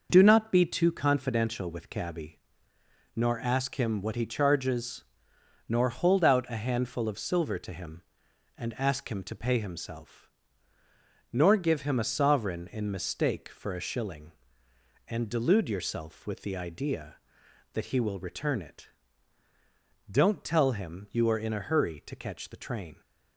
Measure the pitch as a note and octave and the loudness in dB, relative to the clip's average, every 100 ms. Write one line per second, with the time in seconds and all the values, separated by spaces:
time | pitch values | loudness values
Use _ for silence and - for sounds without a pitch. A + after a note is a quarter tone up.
0 | _ F3+ G3+ A3 A3 F#3 F3+ - E3+ E3 | _ 8 10 8 6 4 4 2 2 2
1 | D3 C#3+ - A2+ A2+ - F2+ E2 - - | 0 0 0 0 0 -2 -6 -6 -8 -6
2 | F2 D#2+ D#2 _ _ _ _ _ _ _ | -4 -6 -10 _ _ _ _ _ _ _
3 | _ - A#2+ A#2+ B2 C3 B2+ - A#2 G#2+ | _ -2 0 0 0 -2 -2 -2 -2 0
4 | G#2 A2+ A2+ - C#3+ C#3+ B2+ B2 A#2 - | -2 -4 -4 0 2 2 2 -2 -4 -14
5 | _ _ _ _ _ _ - A#2 B2 - | _ _ _ _ _ _ -2 0 0 2
6 | F3 F#3+ D#3+ B2+ B2 A2+ A#2 B2 B2+ - | 2 6 6 4 0 -6 -2 -2 -2 -2
7 | A2 G2+ - F3+ C#3+ F#2+ - F2 E2 E2 | -4 -4 -2 -2 0 -4 -6 -10 -10 -12
8 | _ _ _ _ _ - A#2 - C#3 C3 | _ _ _ _ _ -8 -8 -2 -2 -2
9 | - G2+ - A2 B2 B2 G#2 F2 - D#2+ | -4 -8 -6 -6 0 0 -2 -8 -10 -12
10 | D#2+ - _ _ _ _ _ _ _ _ | -14 -20 _ _ _ _ _ _ _ _
11 | _ _ _ A#2+ E3+ G#3 E3 D3+ C#3+ C3 | _ _ _ 4 6 6 2 0 0 -2
12 | A2 - C#3+ C#3+ G#2 E2+ F2 A2 G#2 F#2+ | -2 0 2 2 0 -6 -8 -6 -4 -4
13 | - - D3 F2+ - - G#2+ F2+ - B2+ | -6 -2 -2 -2 -10 -10 -6 -6 -6 -6
14 | G#2+ D2+ D2+ _ _ _ _ _ _ _ | -6 -10 -16 _ _ _ _ _ _ _
15 | _ A#2 A2 A#2 A#2+ G#3+ D3 F#2+ - F2 | _ -6 -2 -2 4 2 2 -4 -4 -8
16 | D#2+ - - G2 G#2 F#2 F2+ E2+ C#3+ F#2+ | -10 -10 -8 -6 -6 -6 -6 -6 -4 -4
17 | D2+ - _ _ _ _ _ - - B2+ | -8 -18 _ _ _ _ _ -8 -2 -2
18 | A2 G2 F2+ - D3+ B2 D#2 - - _ | 0 -4 -8 -4 -4 -2 -6 -16 -20 _
19 | _ _ _ _ _ _ _ _ _ _ | _ _ _ _ _ _ _ _ _ _
20 | - G2+ F#3 G3+ - E3 C3+ G#2+ E2+ F2 | -2 2 2 2 0 2 2 0 -6 -10
21 | G2+ A#2 A2+ A2 A2 G#2+ - D#3 F#2+ D#2 | -6 0 2 2 -2 -4 0 0 0 -6
22 | - B2+ A2+ F2+ - - - A#2 E2+ D#2 | -14 -10 -10 -10 -14 -14 -8 -8 -8 -14
23 | _ _ _ | _ _ _